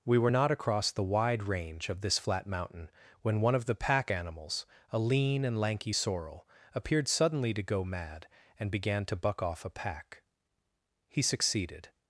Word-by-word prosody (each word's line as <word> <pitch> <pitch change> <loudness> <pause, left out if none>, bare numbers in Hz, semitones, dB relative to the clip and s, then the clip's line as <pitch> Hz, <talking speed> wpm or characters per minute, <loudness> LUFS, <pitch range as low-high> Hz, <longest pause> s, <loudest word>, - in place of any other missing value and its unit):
We 120 0 +5
were 120 0 +5
not 135 +4 +5
across 105 -8 +1
the 105 - -2
wide 110 +3 +2
range 85 -3 -4
of 95 -1 -5
this 105 -3 +4
flat 95 +2 -2
mountain 90 -3 -7 0.3
when 110 -1 +1
one 120 +3 +5
of 120 -3 0
the 120 - 0
pack 135 +1 +2
animals, 85 -5 -3 0.3
a 110 - 0
lean 135 +4 +3
and 115 -4 0
lanky 105 0 -1
sorrel, 90 -6 -1 0.3
appeared 155 -3 +1
suddenly 145 -7 +3
to 105 -1 -3
go 95 -1 -1
mad, 85 -4 -8 0.3
and 105 - -3
began 100 0 -1
to - - -3
buck 100 +2 -2
off 85 -1 -3
a - - -7
pack. - - -9 0.9
He - - -1
succeeded. - - +1
105 Hz, 180 wpm, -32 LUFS, 95-120 Hz, 0.9 s, We